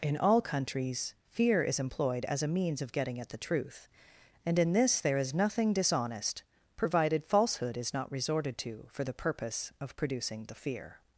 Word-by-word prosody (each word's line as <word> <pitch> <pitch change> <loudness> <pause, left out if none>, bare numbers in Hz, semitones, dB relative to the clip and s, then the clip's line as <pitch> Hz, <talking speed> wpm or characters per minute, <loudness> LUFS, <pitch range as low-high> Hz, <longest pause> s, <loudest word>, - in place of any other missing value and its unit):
In 150 -1 0
all 210 +8 +6
countries 130 - -3 0.2
fear 230 -7 +4
is - - +1
employed 130 -2 -1
as 145 -1 -1
a 150 - 0
means 165 -3 0
of 135 -4 -6
getting 130 -3 -2
at 120 - -10
the - - -9
truth, - - -4 0.6
and 170 +1 +1
in 170 0 +4
this 245 +3 +6
there 140 -4 +2
is 135 0 -2
nothing 210 +4 +2
dishonest, 120 - +1 0.3
provided 160 -2 +2
falsehood 195 - +2
is 120 -1 -3
not 135 0 -4
resorted 140 -1 -1
to 115 -2 -8
for 140 - -4
the 130 -1 -5
purpose 115 -9 -4
of 140 - -9
producing 120 -7 -3
the - - -13
fear. - - -8
145 Hz, 185 wpm, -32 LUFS, 125-170 Hz, 0.6 s, all